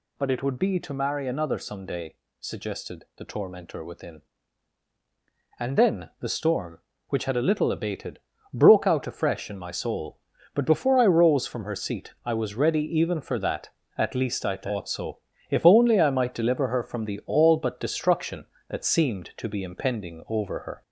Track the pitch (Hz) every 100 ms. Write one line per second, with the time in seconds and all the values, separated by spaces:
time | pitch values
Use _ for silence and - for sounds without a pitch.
0 | _ _ 135 131 139 123 196 185 - 135
1 | 139 147 131 135 151 110 - 101 92 87
2 | 80 _ _ _ - 107 107 101 - 85
3 | - _ 101 110 92 90 87 90 80 85
4 | 90 80 _ _ _ _ _ _ _ _
5 | _ _ _ _ _ _ 123 139 233 101
6 | 87 _ 117 - 160 147 87 85 _ _
7 | _ 135 - 123 135 208 143 92 110 98
8 | 90 85 _ _ _ 120 151 214 202 156
9 | - - 151 110 - 98 90 - 120 101
10 | 78 - _ _ _ - 131 160 262 262
11 | 226 165 170 143 - 120 98 - - 107
12 | - _ 120 113 107 104 156 156 151 160
13 | 165 165 - 117 95 78 - _ _ -
14 | 113 127 127 - 110 98 - 101 - -
15 | 85 - _ _ _ 131 170 214 240 214
16 | 151 131 123 - 117 135 127 123 110 120
17 | 104 101 - 123 160 156 - - - -
18 | - 170 - 85 - _ _ - - -
19 | 147 98 85 - 110 104 92 90 135 117
20 | 92 82 - 110 95 82 - - _